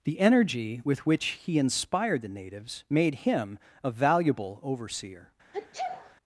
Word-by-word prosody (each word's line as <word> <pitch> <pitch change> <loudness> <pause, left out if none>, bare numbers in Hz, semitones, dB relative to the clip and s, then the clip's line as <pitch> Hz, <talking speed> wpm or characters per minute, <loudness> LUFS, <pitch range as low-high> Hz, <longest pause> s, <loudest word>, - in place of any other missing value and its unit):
The 150 +4 -4
energy 170 - +4
with 140 -2 -1
which 155 -1 +1
he 165 -6 +1
inspired 150 - +1
the 110 - -11
natives 100 +5 -12
made 155 -1 +2
him 105 - 0 0.2
a 135 - -2
valuable 130 - +1
overseer. 100 -8 -8
135 Hz, 125 wpm, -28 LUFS, 105-155 Hz, 0.2 s, energy